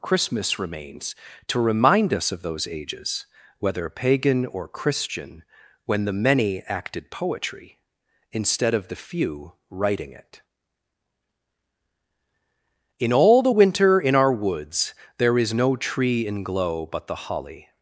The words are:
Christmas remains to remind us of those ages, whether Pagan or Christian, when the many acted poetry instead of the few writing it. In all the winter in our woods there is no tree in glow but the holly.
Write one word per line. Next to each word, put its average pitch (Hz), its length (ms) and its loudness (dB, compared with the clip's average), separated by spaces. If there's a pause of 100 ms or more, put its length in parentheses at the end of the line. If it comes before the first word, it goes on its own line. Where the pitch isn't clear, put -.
Christmas - 580 -2
remains 80 560 -8 (320)
to - 120 -2
remind 123 540 4
us 90 180 -2
of 87 100 -8
those 80 260 -4
ages, 78 600 -8 (320)
whether 90 300 -2
Pagan 131 560 2
or 92 220 -8
Christian, 80 760 -6 (420)
when 104 200 0
the 101 80 -2
many 107 540 2
acted 90 440 -8
poetry - 680 -8 (560)
instead 113 440 0
of 98 120 -4
the 90 80 -8
few 82 580 -6 (180)
writing 92 400 -2
it. - 280 -20 (2500)
In 120 120 2
all 202 300 6
the 254 80 2
winter 196 500 6
in 139 160 2
our 135 180 6
woods 87 600 -4 (240)
there 120 220 2
is 110 160 0
no 127 220 2
tree 120 500 -2
in 101 180 -4
glow 90 400 -2
but 80 220 -8
the 80 100 -6
holly. 73 520 -8 (140)